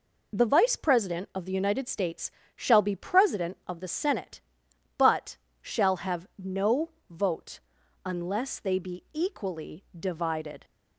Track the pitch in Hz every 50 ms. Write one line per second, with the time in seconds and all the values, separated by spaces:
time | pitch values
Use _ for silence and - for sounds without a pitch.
0 | _ _ _ _ _ _ - 190 240 214 269 320 440 - - - - 320 269 240
1 | 202 180 170 170 196 _ _ 190 170 180 190 190 190 202 208 254 262 - - -
2 | 190 170 170 - - - _ _ _ _ _ - - - 240 214 190 208 196 -
3 | - - - 370 427 359 247 175 175 170 196 _ _ - 180 165 185 175 - -
4 | - 294 262 180 - _ - - _ _ _ _ _ _ _ _ _ _ _ -
5 | 262 247 175 160 _ - - _ _ _ _ _ _ - - - 202 190 190 185
6 | 185 190 180 170 175 _ _ - 185 190 185 190 196 214 240 285 320 - _ _
7 | _ _ 170 160 202 185 165 - _ - - - _ _ _ _ _ _ _ _
8 | _ 185 180 175 170 175 196 220 269 262 - - _ 196 190 190 165 185 175 180
9 | _ _ - 294 339 403 _ - 208 190 175 160 151 156 156 180 _ _ - 170
10 | 160 185 170 156 170 165 160 160 156 156 143 - - _ _ _ _ _ _